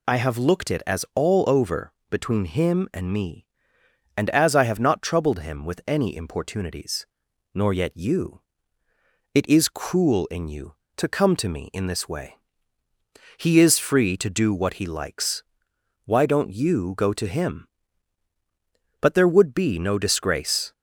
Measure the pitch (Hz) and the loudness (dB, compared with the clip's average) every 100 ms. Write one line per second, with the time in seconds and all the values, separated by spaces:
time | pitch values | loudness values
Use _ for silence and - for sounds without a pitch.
0 | - 123 127 117 127 185 - 87 - 95 | -2 0 0 0 0 0 -2 -6 -4 -6
1 | - - 156 190 - 139 101 82 - _ | -4 -2 2 2 4 2 0 -4 -8 _
2 | _ - - 113 87 78 170 175 185 95 | _ -6 -2 -2 -2 -2 0 0 -4 -6
3 | 90 104 90 - _ _ _ _ _ _ | -4 -4 -6 -10 _ _ _ _ _ _
4 | _ - 104 135 160 139 120 104 131 - | _ -4 0 2 4 4 2 2 0 0
5 | - 165 151 92 76 76 76 87 - 151 | -2 0 0 -2 -6 -8 -8 -8 -4 -2
6 | 107 - 82 90 - 110 87 73 - - | -2 -6 -8 -8 -6 -8 -8 -10 -10 -10
7 | - _ _ _ _ 92 104 90 87 82 | -10 _ _ _ _ -2 0 0 -2 -4
8 | 95 180 80 - _ _ _ _ _ _ | -2 -2 -4 -12 _ _ _ _ _ _
9 | _ _ _ 143 - 156 151 - - 180 | _ _ _ -2 4 4 4 -4 -2 2
10 | 170 104 82 87 80 73 67 _ _ - | 4 2 0 -6 -8 -8 -12 _ _ -8
11 | - - 196 175 98 76 - 98 92 87 | -6 2 2 2 -2 -6 -8 -6 -4 -6
12 | - 76 67 - _ _ _ _ _ _ | -6 -10 -10 -18 _ _ _ _ _ _
13 | _ _ - - 170 165 165 - - 139 | _ _ -20 -4 4 6 8 4 2 2
14 | 101 92 107 92 110 95 92 - 92 78 | 2 0 -4 0 0 2 -2 -4 -8 -6
15 | 73 - - - _ _ _ _ _ _ | -8 -6 -6 -6 _ _ _ _ _ _
16 | - 117 143 147 - 98 156 147 87 95 | 0 2 4 2 0 -2 0 0 -2 0
17 | 101 104 101 117 170 82 - _ _ _ | -2 0 -4 -4 -4 -6 -16 _ _ _
18 | _ _ _ _ _ _ _ _ _ _ | _ _ _ _ _ _ _ _ _ _
19 | 147 - 180 175 175 147 175 82 92 101 | 0 4 6 6 4 2 -2 0 0 0
20 | 98 - 95 76 - - - _ | 0 0 0 -2 -2 -6 -6 _